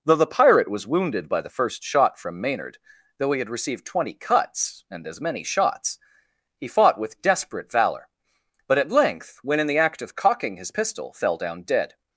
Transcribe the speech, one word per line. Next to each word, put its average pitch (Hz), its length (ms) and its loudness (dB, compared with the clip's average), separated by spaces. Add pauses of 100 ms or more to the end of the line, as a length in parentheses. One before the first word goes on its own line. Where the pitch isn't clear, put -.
Though 160 100 6
the 156 120 2
pirate 226 420 6
was 101 180 -6
wounded 139 420 -2
by 85 120 0
the - 80 -12
first - 340 -4
shot 135 340 2
from 87 240 -10
Maynard, 104 380 -6 (400)
though 139 140 0
he 135 60 -2
had 110 120 -6
received 120 340 -6
twenty 156 280 -4
cuts, - 760 -2
and 87 160 -12
as 85 160 -10
many 139 220 -6
shots, - 560 -2 (600)
he 131 80 -10
fought 185 320 4
with 110 240 -8
desperate - 500 -2
valor; 107 360 0 (580)
but - 120 2
at 139 120 0
length, 185 520 0
when 147 180 0
in 151 60 0
the 147 120 0
act 160 220 0
of - 160 -12
cocking 147 400 0
his 90 160 -14
pistol, - 420 -6
fell 90 240 0
down 87 260 -8
dead. 98 340 -2 (200)